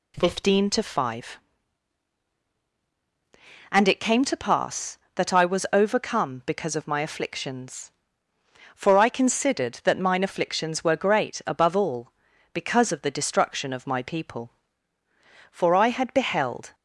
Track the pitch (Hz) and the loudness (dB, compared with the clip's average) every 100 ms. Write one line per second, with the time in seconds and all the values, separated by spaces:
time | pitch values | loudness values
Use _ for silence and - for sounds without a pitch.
0 | _ - 175 - 202 196 202 - - - | _ -2 -2 2 2 2 2 0 -2 -2
1 | 123 113 - - _ _ _ _ _ _ | -2 -4 -12 -20 _ _ _ _ _ _
2 | _ _ _ _ _ _ _ _ _ _ | _ _ _ _ _ _ _ _ _ _
3 | _ _ _ _ - - - 196 196 - | _ _ _ _ -20 -20 0 4 4 2
4 | - 233 277 330 214 147 127 - - - | 2 2 2 -2 0 0 0 -8 -10 -14
5 | _ - 180 185 175 190 - 202 208 247 | _ -4 2 4 4 0 0 2 2 0
6 | - 226 156 131 - 156 165 147 151 147 | -2 -2 -2 -4 -6 -4 -4 -6 -4 -4
7 | 156 - - - - 131 131 - - _ | -4 -6 -8 -8 -10 -10 -12 -16 -18 _
8 | _ _ _ _ _ _ - _ 208 196 | _ _ _ _ _ _ -20 _ 4 6
9 | 226 - 254 - 277 247 120 - - 151 | 6 4 0 2 -2 0 -4 -2 0 0
10 | 185 185 190 - - - 160 160 170 160 | 0 0 -2 -4 -6 -4 -6 -2 0 0
11 | 190 214 151 - - 123 170 185 190 120 | 2 2 0 -8 -8 0 2 2 -2 -4
12 | 120 _ _ _ _ - - 233 240 160 | -12 _ _ _ _ -10 0 2 2 0
13 | 147 147 - - - - 135 127 - 127 | -4 -4 -2 0 0 -4 -8 -8 -4 -6
14 | 123 165 - 120 117 _ _ _ _ _ | -4 -8 -8 -12 -14 _ _ _ _ _
15 | _ _ _ - - - 175 180 233 240 | _ _ _ -20 -20 0 4 4 4 2
16 | 254 269 240 170 131 - - _ | 0 0 0 -2 -2 -4 -14 _